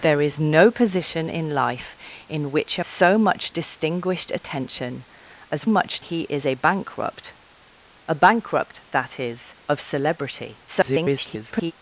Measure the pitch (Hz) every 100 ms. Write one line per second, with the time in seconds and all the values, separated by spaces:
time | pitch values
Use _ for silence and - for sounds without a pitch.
0 | 165 147 147 143 156 156 208 233 233 185
1 | 160 165 160 165 156 143 120 123 - -
2 | - - - 151 143 147 - - 170 -
3 | 180 214 202 - - - - - 156 175
4 | 180 180 - 170 - 143 127 - 123 127
5 | - - - - - 151 226 202 - -
6 | - 165 - 147 139 131 156 190 - -
7 | 110 - - - - - - - - -
8 | - 156 180 233 - 147 - - - 139
9 | 127 - 123 117 - - - 147 - 147
10 | 143 170 139 - 113 113 - - 151 139
11 | 160 139 - 110 107 - 165 -